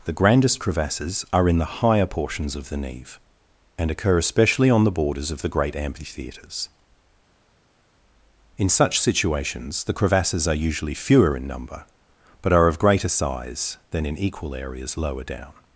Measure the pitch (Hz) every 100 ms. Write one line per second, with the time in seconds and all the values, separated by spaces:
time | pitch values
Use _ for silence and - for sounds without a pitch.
0 | - 80 98 127 131 - - 82 73 -
1 | 80 95 - 92 90 85 78 - 117 107
2 | 92 - 73 - 73 73 73 73 67 64
3 | 64 - _ _ _ _ _ - 82 80
4 | 101 87 - - 110 - 131 113 107 85
5 | 73 69 73 76 82 73 73 73 73 64
6 | 73 - 62 - - - - _ _ _
7 | _ _ _ _ _ _ _ _ _ _
8 | _ _ _ _ _ - 95 - 120 -
9 | - 104 90 73 69 - 64 - - -
10 | 95 95 87 90 82 78 80 76 78 71
11 | - 135 85 65 67 64 65 78 - _
12 | _ _ _ _ 87 87 85 80 104 98
13 | 90 - 73 64 62 62 - - _ 85
14 | 73 78 98 - 80 65 65 65 65 -
15 | 78 65 62 62 - - _